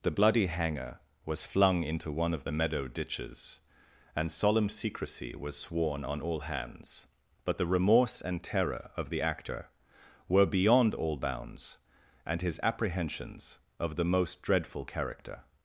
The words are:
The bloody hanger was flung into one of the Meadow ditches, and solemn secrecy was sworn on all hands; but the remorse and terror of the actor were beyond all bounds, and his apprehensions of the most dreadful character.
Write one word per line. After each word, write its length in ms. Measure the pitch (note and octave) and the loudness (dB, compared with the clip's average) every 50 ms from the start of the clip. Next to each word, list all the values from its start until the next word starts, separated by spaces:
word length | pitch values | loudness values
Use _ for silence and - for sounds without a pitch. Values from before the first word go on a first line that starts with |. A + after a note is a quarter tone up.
| - | 0
The 80 | F2+ | 0
bloody 360 | D2+ F#2+ G#2 A2 G#2+ A#2+ G2 | 4 6 6 6 6 4 2
hanger 520 | F2 E2 F2 E2+ D#2+ D#2 C#2 B1+ B1 - - _ _ _ _ _ | 2 0 -2 -2 -2 -2 -4 -6 -8 -10 -14 _ _ _ _ _
was 180 | D#2 D#2 D#2 - | -4 -4 -4 -4
flung 380 | - - F#2+ G2 F#2+ F#2 F2 D#2+ | -2 4 4 4 6 4 2 0
into 280 | C#2+ D#2+ D#2+ - D#2+ | -2 -4 -4 -4 -4
one 220 | C#2+ D#2 E2+ E2 E2 | -2 0 0 0 -2
of 120 | D2+ - | -2 -4
the 100 | - D2+ | -4 -2
Meadow 340 | D#2 D#2+ D#2+ D#2 C#2+ C2+ | 0 0 0 0 -4 -4
ditches, 720 | B1 A#1+ E2 D2+ - - - A#1+ A#1 A1+ - - - - - _ _ _ _ - _ _ - _ - - | -4 -6 -6 -6 -6 -6 -8 -8 -10 -8 -10 -10 -10 -10 -14 _ _ _ _ -20 _ _ -20 _ -6 -4
and 160 | E2+ D#2+ D#2+ | -2 -2 -2
solemn 380 | - - - G#2 G#2+ A2+ A2 G2+ | 0 2 4 4 4 4 2 2
secrecy 680 | - - - G#2+ - - - - - - - A#1+ A#1 | 0 -2 -4 -4 -4 -2 -4 -4 -4 -4 -6 -8 -8
was 240 | - C#2 D2 C#2 - | -6 -6 -4 -2 -2
sworn 460 | - - E2 E2 E2 D#2 C#2+ C#2+ C#2 | -2 0 0 0 2 2 0 -2 -4
on 160 | B1+ D2 D2+ | -4 -4 -2
all 220 | C#2+ E2+ E2 D2 | -2 -2 -2 -2
hands; 680 | C#2 D2+ D2 C2+ A#1+ A#1+ G#1+ - - - - - - _ _ _ _ _ _ _ _ | -4 -4 -4 -4 -4 -6 -10 -14 -12 -12 -12 -12 -14 _ _ _ _ _ _ _ _
but 120 | - E2+ | -2 0
the 80 | - F2+ | 0 2
remorse 560 | E2+ F#2 F2+ F#2 G2 A2 B2 B2+ A2+ - - | 2 2 4 6 6 6 6 6 2 -2 -6
and 220 | - F2 F2+ E2+ - | -4 -4 -4 -4 -6
terror 480 | - - G2 F2+ D2+ B1+ A1+ - - - | -2 0 0 0 0 -2 -6 -10 -8 -6
of 140 | - D#2 C#2 | -6 -4 -4
the 140 | E2+ D2+ D2+ | -2 -2 -2
actor 460 | D#2+ D#2 - - - B1+ A1+ - - _ _ _ _ _ - - - - _ _ - | -2 -2 -4 -8 -8 -8 -8 -10 -14 _ _ _ _ _ -20 -20 -20 -20 _ _ 2
were 160 | F#2 G2 G2 | 6 6 6
beyond 480 | E2+ G2 F#2+ F#2 G#2 A#2+ C3 A#2+ A2 - | 6 4 4 6 6 6 6 6 4 2
all 240 | - D#2+ D#2+ D#2 | 0 -2 -2 -2
bounds, 600 | C2+ D2 C2+ B1+ A#1 A#1 A1+ G#1+ - - - - _ _ _ _ _ _ _ _ _ _ | -2 -2 -4 -4 -4 -8 -10 -10 -10 -10 -10 -10 _ _ _ _ _ _ _ _ _ _
and 160 | - E2+ E2+ F2+ | -4 -4 0 0
his 160 | F2+ D#2+ - | -2 -2 0
apprehensions 960 | - A2 A#2 - A#2 F#2+ E2+ F#2 E2+ D2+ - - B1 A1 G1+ - - - - - _ _ _ _ | -2 -2 0 0 -2 -2 0 -2 -2 -2 -4 -6 -8 -10 -10 -10 -10 -10 -10 -12 _ _ _ _
of 160 | E2+ D#2+ D2+ | -4 -2 0
the 100 | D2+ E2+ | 0 2
most 380 | F2 F2+ F#2 F2+ - - - - | 4 4 4 2 0 -2 -8 0
dreadful 420 | - G2 F#2 D#2+ - - D2 C2 | 2 2 2 2 -2 -8 -10 -10
character. 600 | - - E2+ C#2 B1+ A#1 - _ - G1+ - - _ _ _ | -6 -4 -4 -4 -4 -6 -10 _ -12 -12 -12 -16 _ _ _